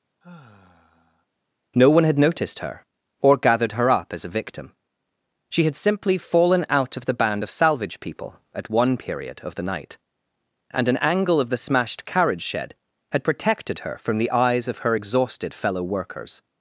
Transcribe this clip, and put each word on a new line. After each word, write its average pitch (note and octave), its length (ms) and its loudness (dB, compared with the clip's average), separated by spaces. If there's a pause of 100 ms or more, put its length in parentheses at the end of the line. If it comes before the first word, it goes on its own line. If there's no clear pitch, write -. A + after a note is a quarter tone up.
(1800)
No C3 140 8
one D#3+ 140 6
had D#3 120 2
noticed D3 440 0
her, - 240 -10 (360)
or C#3 160 6
gathered A#2 360 2
her A#2+ 180 0
up F#2+ 220 0
as F2+ 100 -8
a F2 120 -10
victim. D2+ 360 -8 (800)
She E3 160 2
had D3+ 100 0
simply G3+ 420 0
fallen F3 520 2
out C#3 280 0
of B2 80 -10
the B2+ 80 0
band G#2+ 300 0
of G#2+ 80 -6
salvage C#3 500 0
people - 360 -12 (180)
at F2 160 -10
one B2 260 2
period C#2+ 480 -8
of E2+ 120 -8
the F2 80 -6
night F2+ 340 -8 (760)
and B2 140 2
an B2 80 2
angle F3 420 2
of A#2+ 120 0
the B2 60 0
smashed B2 500 -2
carriage C#3 340 0
shed C#2+ 320 -6 (380)
had C#3 120 -2
protected - 580 -2
her - 180 -8
from A2 180 -2
the A2+ 140 0
eyes B2 360 2
of A#2+ 120 -6
her A#2 160 0
exhausted G#2+ 600 -2
fellow F#2 300 -2
workers. F2+ 580 -6 (180)